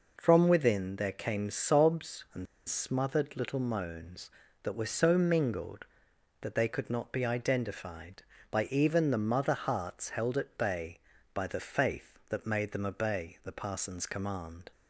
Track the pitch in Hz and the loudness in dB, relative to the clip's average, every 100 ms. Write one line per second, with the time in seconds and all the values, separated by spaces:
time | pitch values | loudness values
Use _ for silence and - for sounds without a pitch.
0 | _ - - 170 175 175 135 101 92 98 | _ 0 6 8 8 6 6 2 -2 -2
1 | 101 - - 104 104 - - 147 160 165 | -4 -2 -4 -2 -4 -4 4 6 6 4
2 | - - - - 90 _ - - - 131 | -8 -14 -12 -10 -10 _ -8 -8 -4 -2
3 | 131 151 139 131 127 135 123 110 87 82 | 0 0 -2 -4 -4 -2 -2 -2 -4 -8
4 | 82 90 - - _ _ - 104 110 - | -12 -16 -18 -20 _ _ -6 -4 -6 2
5 | 165 180 175 165 131 90 85 92 - _ | 4 4 4 2 2 -2 -6 -12 -18 _
6 | _ _ _ _ 110 120 117 - - 120 | _ _ _ _ -6 -2 0 -2 -4 -4
7 | - 131 123 120 120 127 110 - 90 82 | -4 -4 -2 -2 0 0 -2 -8 -12 -12
8 | 87 92 _ - - 107 110 139 151 165 | -14 -18 _ -20 -2 -2 0 2 4 4
9 | 156 117 107 123 135 143 - 113 90 - | 2 2 2 0 0 -2 -2 -2 -4 -8
10 | - - 117 135 - - 110 90 82 - | -8 -4 -2 -2 -6 -2 -2 -2 -6 -12
11 | _ - _ - 95 92 - - 127 - | _ -20 _ -6 -4 -4 -4 0 0 0
12 | - - _ 104 110 107 104 101 101 87 | -12 -20 _ -6 -2 -2 -2 -4 -4 -2
13 | 110 98 85 - - - 104 95 - 90 | -2 -2 -6 -12 -14 -8 -6 -6 -6 -8
14 | - 101 98 95 82 85 90 _ | -6 -6 -4 -6 -8 -14 -18 _